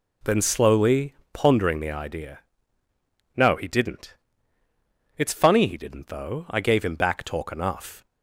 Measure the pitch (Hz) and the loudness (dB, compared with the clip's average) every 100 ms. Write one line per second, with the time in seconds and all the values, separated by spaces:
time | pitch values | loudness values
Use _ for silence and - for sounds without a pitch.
0 | _ _ - 107 - - 113 110 107 135 | _ _ -2 0 0 4 4 6 4 2
1 | 143 _ _ - 147 123 92 78 78 76 | -2 _ _ 2 4 4 2 -2 -6 -8
2 | 73 80 71 71 _ _ _ _ _ _ | -8 -10 -12 -18 _ _ _ _ _ _
3 | _ _ _ - 127 82 95 120 - - | _ _ _ 2 2 2 -2 -2 -2 -8
4 | - _ _ _ _ _ _ _ _ _ | -20 _ _ _ _ _ _ _ _ _
5 | _ - 147 - 156 220 165 - 71 71 | _ -8 -6 2 4 4 2 -2 -12 -14
6 | - - 135 135 175 110 104 110 92 82 | -12 -12 -8 -8 -6 -4 2 2 0 0
7 | 90 85 - 82 - 76 92 - - - | -2 -2 -6 -8 -6 -4 -4 -4 -14 -20
8 | _ _ | _ _